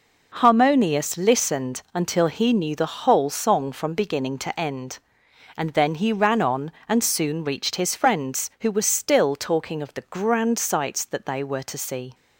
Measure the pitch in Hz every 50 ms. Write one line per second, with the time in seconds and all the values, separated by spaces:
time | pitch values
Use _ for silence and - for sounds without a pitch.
0 | _ _ _ _ _ _ - - - 240 226 226 254 269 294 269 220 165 147 147
1 | 151 - - 170 180 214 247 - - - 156 139 131 127 127 - _ _ _ 175
2 | 175 - - 175 170 156 - - 226 240 240 208 165 151 151 - 165 156 - -
3 | - 262 233 165 139 143 - - - 220 208 156 135 139 131 - - 156 165 185
4 | 208 - 160 143 131 131 135 127 - - - - 165 147 139 131 127 131 - -
5 | _ _ _ _ _ _ _ _ - - - - 160 160 143 156 147 151 165 151
6 | 202 226 220 190 208 208 233 226 165 127 127 135 143 160 _ - - - 220 233
7 | - - - - 160 147 151 165 160 143 139 127 - - - - 180 180 - -
8 | - 269 220 156 135 131 135 - - - _ _ - 226 190 214 208 - - -
9 | - - 294 247 170 139 143 - - - 170 160 - - 160 151 147 - _ 131
10 | - _ - 180 196 220 240 226 226 233 233 - - - 190 160 143 131 - -
11 | - _ - - _ - 135 135 143 135 139 131 131 - - 139 - - 135 127
12 | 127 127 123 _ _ _ _